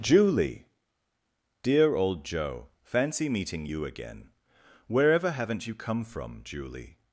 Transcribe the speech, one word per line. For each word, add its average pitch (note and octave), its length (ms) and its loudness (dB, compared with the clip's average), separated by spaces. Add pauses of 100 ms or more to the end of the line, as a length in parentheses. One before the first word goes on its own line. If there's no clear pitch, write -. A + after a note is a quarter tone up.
'Julie!' A#2 640 4 (960)
'Dear D3 320 4
old F#2 320 0
Joe! C#2+ 440 -6 (120)
Fancy D3 480 -2
meeting F2+ 380 -4
you D#2 180 -4
again!' A#1 460 -12 (580)
'Wherever D#3 440 4
haven't A2+ 360 -4
you A2+ 80 -8
come A2+ 300 -4
from, A#1+ 400 -10
Julie?' B1+ 540 -12 (140)